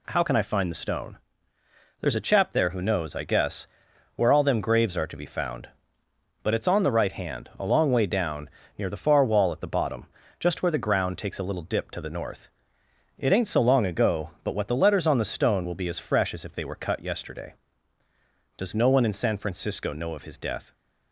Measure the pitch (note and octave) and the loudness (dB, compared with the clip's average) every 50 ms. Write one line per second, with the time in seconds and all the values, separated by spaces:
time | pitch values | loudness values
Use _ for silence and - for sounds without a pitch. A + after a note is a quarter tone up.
0 | _ - - F3 E3+ - C#3 A2+ G2 - A2 G2+ F#2+ F2 E2 - - - F2+ D2 | _ -2 0 0 2 4 2 2 2 2 0 0 0 0 -2 -4 -4 -4 -4 -4
1 | A1+ G1+ G2+ - _ _ _ _ _ _ _ _ _ _ _ _ _ _ _ _ | -6 -8 -12 -18 _ _ _ _ _ _ _ _ _ _ _ _ _ _ _ _
2 | - D3 A2 A2 - - G#3+ G3+ F#3+ - - B2 F#2 E2+ E2+ F#2 F2+ G#2+ G#2+ F2+ | -2 0 0 0 0 4 4 4 4 2 0 0 0 0 0 -2 0 0 0 0
3 | E2 D2+ - C#2+ D2+ E2+ G#2+ G2 D2 D2 - - - _ _ _ _ _ _ _ | 0 -4 -6 -8 -4 0 2 2 2 0 -2 -8 -10 _ _ _ _ _ _ _
4 | _ _ _ - A#2 A#2+ C#3 D3 C#3+ C#3 B2 A2 G2 A2 A2+ A2+ A#2 G2+ E2+ F2+ | _ _ _ 0 2 4 4 4 4 2 0 0 2 2 4 4 4 2 0 -2
5 | D#2+ D2+ - C#2+ D2 - - E2 D2 B1 A#1+ A#1 A1+ - _ _ _ _ _ _ | -4 -4 -6 -12 -12 -8 -6 -6 -4 -4 -6 -10 -12 -18 _ _ _ _ _ _
6 | _ _ _ _ _ _ _ _ _ G#2+ A2 A2+ - F3+ F#3 G#3 G3 C#3+ A2+ A2+ | _ _ _ _ _ _ _ _ _ 0 0 0 2 2 2 2 2 2 2 2
7 | G#2+ F#2+ - - F2+ D#2+ C2 A#1 A#1 - - - G2 F#2+ A#2 C#3+ D#3+ C#3+ B2 A#2+ | 2 2 -2 -6 -8 -6 -8 -10 -12 -16 -10 -6 -2 2 2 2 4 4 4 2
8 | G#2+ F2 F#2+ F#2+ F2+ D#2+ D2+ D2 D2 - - - - - _ - G#2 F#2 F2 - | 2 2 0 0 0 -2 -4 -6 -8 -12 -16 -20 -20 -20 _ -6 -6 -6 -6 -2
9 | - D3+ D3 C#3+ C3+ A2+ A2 G#2 G2 F2+ D#2+ - - E2 - F2+ D#2+ C#2 B1+ B1 | 2 4 4 4 4 4 4 4 4 2 0 -2 -6 -2 0 0 0 0 -4 -8
10 | - _ _ - - - _ _ - F3 E3 - - F3 D#3 C3 G#2+ G#2+ G2+ F#2+ | -12 _ _ -20 -20 -20 _ _ -2 -2 0 0 -2 0 0 0 0 2 2 2
11 | F#2 F#2 F#2 - - G2+ - - F#2 F#2+ F#2+ F2+ E2 - A2+ G2 - - - - | 2 0 -2 -4 -6 -6 -4 -4 -4 -4 -4 -6 -4 -2 -2 -2 -2 -4 -10 -8
12 | D#2 D#2 D#2 F2 D2 A#1+ G1+ - - - _ _ _ _ _ _ _ _ _ _ | -8 -6 -6 -6 -6 -6 -10 -12 -18 -20 _ _ _ _ _ _ _ _ _ _
13 | _ _ _ - - C3 F3 A#3+ A#3 - - D3 A#2 A#2+ C3+ C3 G#2 F#2 E2+ G2 | _ _ _ -4 0 2 2 2 2 2 2 2 4 4 4 4 2 0 2 2
14 | A#2+ G#2 F2 D#2+ D#2 D#2 - _ _ G#2 F2+ G2+ G#2 - B2 C3 E3+ G#3 G3+ F#3+ | 2 2 2 0 -4 -8 -12 _ _ -4 -2 -2 -2 -2 0 2 4 4 4 4
15 | C#3 D#3 C#3+ B2 G#2+ - - - D3 B2 G#2 F#2+ F2+ F2 F2 F2 F#2 E2+ E2+ - | 2 2 2 2 0 0 0 0 2 2 2 2 0 -4 -4 -4 -4 -4 -4 -4
16 | - - C#3 A#2+ G2+ - - E2+ - D#2+ - - D#2 C#2 D2+ _ - - G2 - | -2 0 2 2 2 0 -4 -8 -10 -8 -8 -8 -6 -6 -8 _ -4 -4 -4 -2
17 | - F2+ F2 - - - - - G1+ G1+ - _ _ _ _ _ _ _ _ _ | -2 -6 -6 -6 -6 -10 -12 -12 -12 -12 -16 _ _ _ _ _ _ _ _ _
18 | _ _ _ _ _ _ _ _ _ _ _ - G2 F#2 - A2 A#2 C3 C3+ C3+ | _ _ _ _ _ _ _ _ _ _ _ -8 -8 -4 0 2 4 4 4 4
19 | A#2+ A2 G2 - - A2+ G#2+ G2+ - G#2 F#2 - - G#2+ G2 - - E2 D2 D#2 | 4 2 0 0 0 -2 -2 -2 -4 -6 -4 -2 -2 -2 -2 -2 -4 -4 -6 -4
20 | E2 E2 D#2+ D2 - D#2+ C#2+ - - C#2+ B1 A#1+ - - _ _ _ _ _ _ | -6 -6 -6 -8 -10 -14 -14 -8 -6 -6 -6 -6 -10 -16 _ _ _ _ _ _
21 | _ _ | _ _